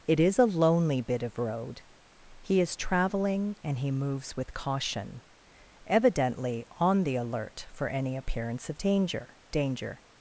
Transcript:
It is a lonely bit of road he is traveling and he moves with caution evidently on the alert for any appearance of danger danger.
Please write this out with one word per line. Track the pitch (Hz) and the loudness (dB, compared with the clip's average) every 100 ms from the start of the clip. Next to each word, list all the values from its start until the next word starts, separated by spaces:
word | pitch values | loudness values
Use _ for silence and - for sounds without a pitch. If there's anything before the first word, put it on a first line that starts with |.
| - | 2
It | 156 | 4
is | 170 202 | 4 6
a | |
lonely | 240 170 160 170 165 135 | 4 6 4 6 4 0
bit | 117 123 | 0 -4
of | 120 - | -4 -4
road | 117 117 117 - - - - - - - | -4 -4 -8 -12 -18 -20 -20 -20 -20 -20
he | - 190 | 0 2
is | 175 | 2
traveling | - - 180 190 196 196 196 202 202 | -2 0 2 2 0 -2 -2 -4 -4
and | 151 131 | -4 -2
he | 139 | -2
moves | 135 139 135 - | -2 -2 -4 -6
with | - 127 | -8 -8
caution | - 147 135 - - 104 123 - - - - - - - | -6 -4 -4 -4 -6 -8 -14 -18 -20 -20 -20 -20 -20 2
evidently | 208 240 170 127 - 127 117 - - | 4 4 4 0 0 -4 -6 -8 0
on | 175 196 | 2 4
the | 160 127 | 2 -2
alert | 120 117 107 - - | -2 -4 -6 -12 -16
for | - 131 | -6 -4
any | 135 135 131 | -2 -4 -4
appearance | - 123 117 123 - | -2 -2 -2 -6 -8
of | 147 | -2
danger | 196 196 180 113 117 - - | 2 2 2 -2 -8 -20 -4
danger. | 151 139 127 107 - - - | -2 0 -2 -6 -10 -18 -20